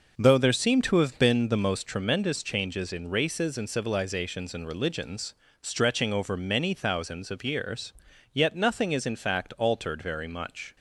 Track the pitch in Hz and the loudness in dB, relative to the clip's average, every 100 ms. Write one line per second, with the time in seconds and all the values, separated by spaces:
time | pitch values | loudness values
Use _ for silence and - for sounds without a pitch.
0 | _ - 117 135 127 127 233 262 - 185 | _ 6 8 8 6 4 4 2 4 4
1 | 143 - 123 120 117 110 98 98 - 104 | 4 4 4 6 4 2 2 0 -4 -4
2 | 98 165 190 147 - 104 95 95 90 90 | 0 0 0 -4 -4 -4 -2 -4 -6 -6
3 | 85 101 160 - 165 131 104 120 113 101 | -2 -2 -2 -2 -4 -4 -4 -4 -2 -2
4 | 95 95 87 92 90 85 80 82 123 - | -2 -4 -4 -6 -8 -8 -8 -4 -4 -4
5 | 73 98 - _ _ _ - - 120 - | -8 -10 -10 _ _ _ -10 0 0 2
6 | 113 101 98 92 92 110 180 185 110 87 | 0 0 -2 -4 0 0 0 -2 -2 -2
7 | 85 85 95 95 123 147 - 95 - - | -4 -10 -10 -8 -6 -6 -6 -8 -10 -18
8 | - - _ 135 156 175 220 - 202 143 | -20 -20 _ 0 0 2 -2 0 -2 -2
9 | 120 110 104 92 - - 117 113 - 78 | -2 -4 -2 -2 -4 0 0 0 -4 -6
10 | 87 78 80 85 82 - - _ | -6 -6 -6 -8 -8 -10 -16 _